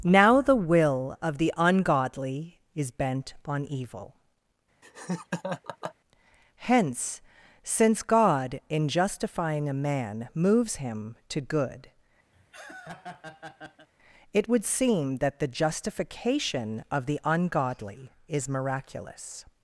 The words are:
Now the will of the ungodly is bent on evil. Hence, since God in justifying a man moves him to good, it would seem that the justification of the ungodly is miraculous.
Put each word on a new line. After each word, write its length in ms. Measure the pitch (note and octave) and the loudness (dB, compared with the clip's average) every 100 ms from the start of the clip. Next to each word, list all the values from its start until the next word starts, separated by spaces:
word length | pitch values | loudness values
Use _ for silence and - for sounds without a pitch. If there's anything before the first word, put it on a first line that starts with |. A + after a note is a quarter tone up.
Now 380 | F3 G3 G3+ C4 | 8 8 8 6
the 140 | C#4 | 6
will 600 | C4 D#3+ E3+ D#3 C3 C3 - | 2 6 4 6 2 -4 -4
of 160 | E3 C#3+ | -6 0
the 160 | D#3+ - | -2 2
ungodly 1000 | E3+ F#3+ F3 C#3 C3 - C3+ C#3 E3 _ _ | 4 4 4 2 0 -4 -8 -8 -10 _ _
is 160 | D#3 C3+ | -6 -6
bent 460 | - C3+ C3 - - | -4 -2 -2 -6 -14
on 200 | - C#3+ | -8 -6
evil. 500 | C#3+ C#3 B2 - G2+ _ _ _ _ _ _ _ - - - F3 - F3 F#3 F3+ - - - _ _ _ _ _ _ _ | -4 -8 -8 -12 -16 _ _ _ _ _ _ _ -20 -18 -8 -8 -8 -10 -8 -8 -10 -12 -12 _ _ _ _ _ _ _
Hence, 640 | - B3 D#3+ A#2+ - - - _ - _ | 2 2 2 -2 -8 -10 -18 _ -20 _
since 400 | - - A3 A3 | -8 2 4 4
God 560 | - A3+ G#3+ C#3+ C3 C#3 _ | 2 4 4 2 -2 -8 _
in 200 | D#3 D3+ | -2 0
justifying 800 | D#3 F#3+ - A3 - E3 D3+ D3 | 2 0 -2 -6 -2 -2 -2 -2
a 60 | |
man 540 | C#3 C#3+ C#3+ A2+ A2 A#2+ | -2 -2 -2 -4 -8 -8
moves 440 | D#3+ F#3 A3+ A3+ - | 0 4 4 2 -6
him 400 | C3 G#2+ G#2+ A#2+ _ | -8 -8 -10 -14 _
to 100 | D#3 | -8
good, 480 | C3 D#3 A#2+ B2+ - _ _ _ _ _ _ - - F#5 F4 E3 F3+ F3+ D#3+ D#3 D#3 - D#3 _ D#3 _ _ - - | -2 -2 -2 -6 -20 _ _ _ _ _ _ -20 -20 -18 -18 -16 -16 -16 -18 -18 -20 -18 -20 _ -20 _ _ -20 -2
it 180 | G3+ G#3 | 0 2
would 160 | A#3 | 0
seem 520 | - - B3+ G3 C#3 C3 | 0 0 2 2 0 0
that 240 | C#3 - | -2 0
the 80 | D3 | -6
justification 1400 | A#2+ D#3 - D3 - - - A#3 C#4+ - C3 A2 A2 - | 0 -2 0 -6 -6 -8 -4 -2 0 -2 -4 -4 -8 -4
of 180 | C#3+ B2+ | -4 -2
the 120 | D3 | -2
ungodly 880 | D3+ E3 F3+ D#3+ B2+ B2+ G2 C3 C3 _ - | 0 0 2 0 -2 -4 -10 -14 -18 _ -6
is 200 | D3 C3+ | -4 -2
miraculous. 960 | C3+ C3+ C3+ - - - - - - - _ | -4 -2 -6 -8 -12 -12 -16 -16 -16 -20 _